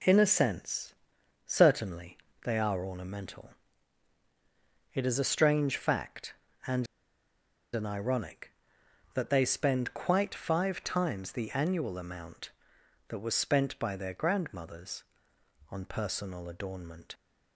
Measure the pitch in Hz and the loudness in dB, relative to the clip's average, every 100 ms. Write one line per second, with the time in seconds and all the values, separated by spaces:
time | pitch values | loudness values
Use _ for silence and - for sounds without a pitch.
0 | - 196 214 - 127 87 - - - _ | 8 6 6 4 2 0 -8 -10 -10 _
1 | _ _ _ _ - - 170 131 101 85 | _ _ _ _ -8 8 8 8 -4 -8
2 | 87 - _ _ - 110 107 92 95 90 | -12 -18 _ _ -2 0 0 0 -2 -6
3 | 92 101 95 - - - _ _ _ _ | -6 -8 -8 -12 -20 -20 _ _ _ _
4 | _ _ _ _ _ _ _ _ _ 139 | _ _ _ _ _ _ _ _ _ -2
5 | 127 123 135 - 151 151 143 - - 117 | 0 0 0 4 6 6 2 0 0 0
6 | - - - - _ _ - 127 120 _ | -2 -12 -16 -16 _ _ -2 -2 -2 _
7 | _ _ _ _ _ _ _ 113 107 101 | _ _ _ _ _ _ _ -4 -2 -2
8 | 107 127 87 - - _ _ _ _ _ | 0 -2 -2 -12 -20 _ _ _ _ _
9 | _ - 117 135 131 - 139 131 123 - | _ -6 2 2 2 2 2 2 -2 -4
10 | - 185 202 - - 165 196 180 - 180 | 2 2 2 -6 0 0 0 -4 -4 0
11 | 175 101 95 - 110 135 160 185 120 90 | 0 -2 -4 -4 -2 0 0 0 -2 -4
12 | 87 87 85 87 - _ _ _ _ _ | -6 -8 -10 -14 -18 _ _ _ _ _
13 | _ 107 113 - - 139 139 - 104 95 | _ -6 -2 -4 2 2 2 -2 -4 -2
14 | 95 92 160 196 165 90 85 85 92 - | -6 -2 0 0 -2 -6 -8 -12 -12 -14
15 | _ _ _ _ _ _ - 101 92 - | _ _ _ _ _ _ -10 -8 -6 -4
16 | 104 - 98 90 87 90 95 92 85 82 | -4 -4 -6 -8 -8 -8 -8 -6 -10 -14
17 | - - _ _ _ | -16 -20 _ _ _